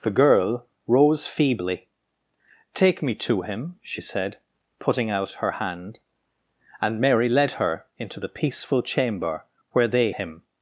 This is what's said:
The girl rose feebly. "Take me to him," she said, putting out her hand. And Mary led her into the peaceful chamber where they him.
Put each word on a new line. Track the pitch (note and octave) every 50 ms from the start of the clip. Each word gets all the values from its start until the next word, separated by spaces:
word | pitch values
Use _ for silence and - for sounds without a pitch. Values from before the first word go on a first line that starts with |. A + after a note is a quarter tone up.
| -
The | A2+
girl | G2 B2 C#3 D3 B2 G2+ F2+ G2+ A#2+ B2 - _ _ _ _
rose | - A#2 C3+ D3 D3 D#3 D3+ -
feebly. | - - - D3+ C#3 - F#2 F2+ F2+ F#2 - _ _ _ _ _ _ _ _ _ _ _ _ _ _ _ _ _ _ _
"Take | - F#3+ F#3 F3+ - D#3
me | C3 G#2+
to | - - - A#2 F#2+ F2
him," | G#2 G2 G#2+ C#3 F3 F3+ _
she | _ - - -
said, | - - - G2+ F#2+ G2 - _ _ _ _ _ _ _ _ _
putting | - - B2 B2+ A2+ A2
out | G#2 G2 G2 - -
her | - - G2+ -
hand. | - G#2+ F#2 F2+ F2 F2+ G2 A2+ - _ _ _ _ _ _ _ _ _ _ _ _ _ _ - -
And | - G#2+ A2 A2
Mary | B2+ C#3 B2+ A2+ A#2+
led | A#2+ A#2+ C#3 C#3+ C3+ -
her | - G2+ E2+ D#2+ - _ _ _ _
into | A#2+ G2+ - -
the | - F2+
peaceful | _ - - C#3+ - - - - C#3 B2+
chamber | - - - C#3+ C3 A#2+ G#2+ F2+ E2+ E2 D#2 D#2 - _ _ _ _ _
where | _ B2+ A#2+
they | A2+ A2 B2 A#2+ G#2+
him. | F2 - G2 E2 D#2+ E2 _ _ _ _